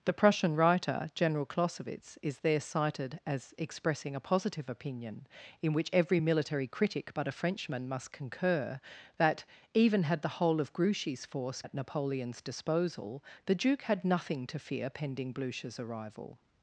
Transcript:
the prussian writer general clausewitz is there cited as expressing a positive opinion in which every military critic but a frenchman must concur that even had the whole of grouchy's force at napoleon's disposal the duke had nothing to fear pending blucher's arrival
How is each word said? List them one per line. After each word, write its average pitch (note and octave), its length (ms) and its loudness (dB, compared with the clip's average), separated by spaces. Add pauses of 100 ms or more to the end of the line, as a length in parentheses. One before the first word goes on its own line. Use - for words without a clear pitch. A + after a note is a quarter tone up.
the F3+ 80 2
prussian G3 420 6
writer D#3+ 580 4
general D3+ 320 0
clausewitz - 760 -4
is C#3+ 160 -4
there D#3 200 2
cited D3+ 640 -2
as C#3 360 -4
expressing D3 560 -4
a C3+ 100 -6
positive F#3 420 0
opinion B2 600 -8 (340)
in D#3+ 120 2
which D#3 200 0
every F3+ 260 4
military D#3 500 2
critic - 460 -2
but C#3+ 140 -2
a C3+ 80 -6
frenchman D3+ 500 -4
must C3 280 -6
concur C#3 680 -2 (380)
that D#3+ 260 4 (300)
even G#3+ 300 6
had D#3 180 2
the - 180 -4
whole D#3+ 220 4
of C3 100 -2
grouchy's F3 540 0
force B2+ 360 -6
at - 140 -12
napoleon's C#3 680 -4
disposal D#3 840 -2 (220)
the F#3+ 100 4
duke C4 280 2
had F#3+ 220 0
nothing E3 420 0
to D3 120 -8
fear B2+ 300 -4
pending C3+ 440 -6
blucher's B2+ 460 -6
arrival A2 600 -10 (240)